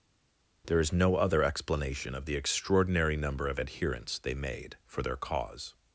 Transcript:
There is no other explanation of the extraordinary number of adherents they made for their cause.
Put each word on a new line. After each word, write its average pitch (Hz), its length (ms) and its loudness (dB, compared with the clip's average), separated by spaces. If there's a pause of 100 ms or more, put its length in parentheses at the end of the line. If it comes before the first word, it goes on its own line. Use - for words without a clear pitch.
(680)
There 85 120 4
is 80 120 2
no 92 240 4
other 80 280 4
explanation 69 720 -2
of 67 100 -8
the 80 80 -2
extraordinary 85 800 2
number 71 320 -2
of 69 120 -2
adherents 67 580 -4
they 64 160 -4
made 64 500 -6
for - 200 -6
their 64 120 -2
cause. - 600 -6 (180)